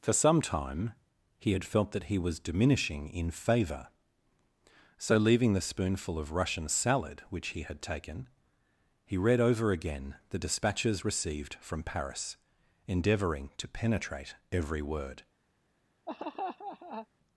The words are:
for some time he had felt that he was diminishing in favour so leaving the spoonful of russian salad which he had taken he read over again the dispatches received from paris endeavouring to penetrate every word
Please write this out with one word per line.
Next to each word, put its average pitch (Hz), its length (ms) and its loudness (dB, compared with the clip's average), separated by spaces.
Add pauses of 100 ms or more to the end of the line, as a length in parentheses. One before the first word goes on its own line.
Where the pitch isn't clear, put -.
for - 120 2
some 156 280 6
time 78 520 -2 (440)
he - 140 0
had 95 120 2
felt 104 280 2
that 98 140 -4
he 101 120 0
was 87 220 0
diminishing 87 680 2
in 82 220 -2
favour 87 580 0 (1080)
so - 200 4
leaving 113 360 6
the 95 80 2
spoonful 92 560 -2
of 76 140 -6
russian 85 380 -2
salad - 600 0
which 85 200 -6
he 85 140 -8
had - 180 -10
taken 80 460 -8 (800)
he 98 120 -4
read 117 220 4
over 117 320 4
again 71 440 -4 (140)
the 95 100 -4
dispatches 101 680 0
received 76 560 -4
from 80 220 -6
paris - 540 -8 (500)
endeavouring 90 720 2
to - 100 -10
penetrate 95 680 -4 (160)
every 78 300 0
word 71 420 -6 (2000)